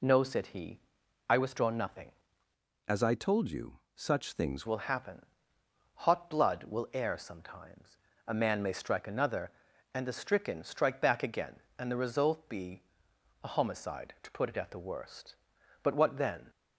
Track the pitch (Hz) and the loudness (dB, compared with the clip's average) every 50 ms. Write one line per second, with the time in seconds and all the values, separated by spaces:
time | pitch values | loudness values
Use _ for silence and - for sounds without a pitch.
0 | 131 131 131 131 135 135 - 110 92 - - 98 85 87 87 - _ _ _ _ | 6 6 6 6 6 4 0 -2 -2 -2 -8 -8 -8 -8 -10 -14 _ _ _ _
1 | _ _ _ _ _ - 117 127 131 131 - - 123 113 113 117 104 95 - - | _ _ _ _ _ 4 4 4 4 0 0 2 2 2 2 0 -2 -4 -4 -12
2 | 67 58 _ _ _ _ _ _ _ _ _ _ _ _ _ _ _ - 107 98 | -16 -16 _ _ _ _ _ _ _ _ _ _ _ _ _ _ _ -2 2 4
3 | 117 113 117 - - - 202 226 190 98 78 64 57 55 - - _ _ _ - | 4 4 2 2 2 2 2 2 2 0 -4 -6 -6 -8 -14 -18 _ _ _ -10
4 | - - 147 131 - - - - 82 73 67 69 - 113 110 101 - - 135 127 | 0 0 0 0 0 -6 -2 0 0 0 0 -4 -2 -2 -2 -2 0 -2 -4 -4
5 | - - 92 - - _ _ _ _ _ _ _ _ _ _ _ _ _ _ - | -4 -10 -16 -16 -20 _ _ _ _ _ _ _ _ _ _ _ _ _ _ 0
6 | - 170 175 170 - - 151 151 135 98 90 87 - - 104 113 117 - - 131 | 4 4 4 4 0 -4 2 4 4 4 4 0 -6 -4 -2 -2 -2 -2 -2 -2
7 | 120 107 87 85 - - 87 82 82 - - - 82 - - - - - - _ | 0 0 -2 -4 -6 -12 -14 -14 -14 -14 -14 -14 -16 -18 -20 -20 -20 -20 -20 _
8 | _ _ _ _ _ - 113 107 113 110 107 101 101 98 92 - - - 107 92 | _ _ _ _ _ -4 0 2 2 2 2 2 0 -2 -2 -2 0 0 0 0
9 | - 110 104 117 139 131 113 90 87 - _ _ _ _ _ _ _ _ - 131 | 0 -4 -2 0 0 0 0 -4 -6 -8 _ _ _ _ _ _ _ _ -6 -4
10 | 131 127 123 - - - 208 202 202 - 90 80 82 - - - 151 135 131 - | -4 -4 -6 -6 0 0 0 0 2 -2 -6 -6 -8 -12 0 2 2 2 2 4
11 | - 139 120 - - 117 110 107 80 65 - - _ _ _ - 127 123 123 123 | 2 2 4 2 0 -2 -2 -4 -4 -6 -8 -18 _ _ _ -8 -4 -2 0 0
12 | 127 123 113 143 143 156 156 156 - _ - 98 92 90 92 - _ _ _ _ | -2 0 2 2 2 2 2 0 -6 _ -8 -6 -6 -8 -10 -14 _ _ _ _
13 | _ _ _ _ _ _ _ _ - - - 160 135 107 95 - - - 73 67 | _ _ _ _ _ _ _ _ -12 -2 0 0 0 0 -2 -4 -6 -8 -6 -6
14 | - - - _ - - - - 135 113 - 101 90 - - 95 87 95 85 65 | -10 -12 -16 _ -20 -18 -2 -2 -2 0 0 -6 -6 -4 -8 -10 -8 -6 -6 -6
15 | 57 - - - - - - _ _ _ _ _ _ _ - _ _ 143 - 147 | -8 -10 -14 -18 -18 -20 -20 _ _ _ _ _ _ _ -20 _ _ 0 4 4
16 | 156 143 135 135 143 113 87 78 - - _ _ _ _ _ | 4 4 4 -2 -2 -2 -2 -6 -12 -20 _ _ _ _ _